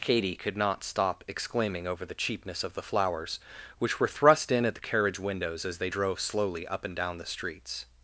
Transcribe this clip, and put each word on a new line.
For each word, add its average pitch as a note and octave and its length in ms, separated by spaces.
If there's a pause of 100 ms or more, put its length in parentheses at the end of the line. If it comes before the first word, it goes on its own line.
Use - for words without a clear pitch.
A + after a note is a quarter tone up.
Katy G2+ 340
could G2 220
not G#2 260
stop F#2+ 440
exclaiming F#2+ 600
over F2+ 180
the E2+ 80
cheapness - 500
of F#2 100
the F#2 80
flowers, F2+ 580 (400)
which - 200
were B2 80
thrust - 440
in A#2+ 140
at A2 100
the - 60
carriage G2+ 380
windows F2+ 440
as F2+ 140
they F#2 120
drove F#2+ 320
slowly F#2+ 460
up - 180
and F#2 120
down F2 220
the E2 80
streets. - 600 (180)